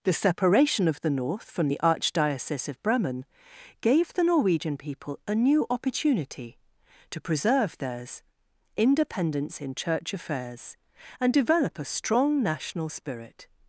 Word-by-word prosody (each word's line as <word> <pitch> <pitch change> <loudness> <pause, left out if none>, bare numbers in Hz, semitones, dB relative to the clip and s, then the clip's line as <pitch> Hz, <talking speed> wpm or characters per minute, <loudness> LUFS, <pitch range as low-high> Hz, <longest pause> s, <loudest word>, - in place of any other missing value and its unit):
The 185 - +2
separation 195 - +4
of 155 -2 -1
the 160 - 0
North 145 - -2
from 165 -6 -2
the 140 0 -1
archdiocese 150 -4 +1
of 135 -2 -9
Bremen 185 - 0 0.5
gave 305 +9 +3
the 355 - +1
Norwegian 180 - +2
people 145 0 -9
a 210 - -1
new 270 +7 +4
opportunity 245 - -2 0.5
to - - -7
preserve 210 - +1
theirs 125 -1 -7 0.5
independence 185 - +1
in 135 -2 -7
church 165 +5 -3
affairs, 130 -10 -7 0.4
and 250 -1 +2
develop 290 - +2
a 150 - -5
strong 265 - +1
national 160 -2 -3
spirit. 125 -7 -10
170 Hz, 130 wpm, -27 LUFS, -, 0.5 s, separation